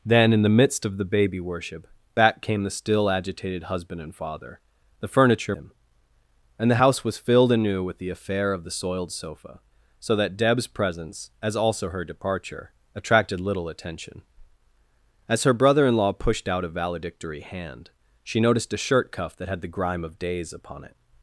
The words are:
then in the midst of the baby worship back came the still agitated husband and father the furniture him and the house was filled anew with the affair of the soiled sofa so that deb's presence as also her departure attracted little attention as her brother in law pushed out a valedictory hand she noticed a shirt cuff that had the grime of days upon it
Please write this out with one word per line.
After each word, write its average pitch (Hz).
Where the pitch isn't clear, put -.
then 113
in 107
the 104
midst 117
of 98
the 101
baby 98
worship 85
back 110
came 104
the 98
still 104
agitated 92
husband 87
and 82
father 76
the 104
furniture 120
him 78
and 117
the 117
house 131
was 110
filled 123
anew 104
with 90
the 90
affair 98
of 87
the 85
soiled 90
sofa -
so -
that 98
deb's 117
presence 85
as 110
also 107
her 92
departure -
attracted 104
little 92
attention -
as 113
her 135
brother 139
in 120
law 101
pushed -
out 92
a 85
valedictory 85
hand 82
she -
noticed 117
a 104
shirt -
cuff 87
that 90
had 90
the 95
grime 87
of 80
days 87
upon -
it -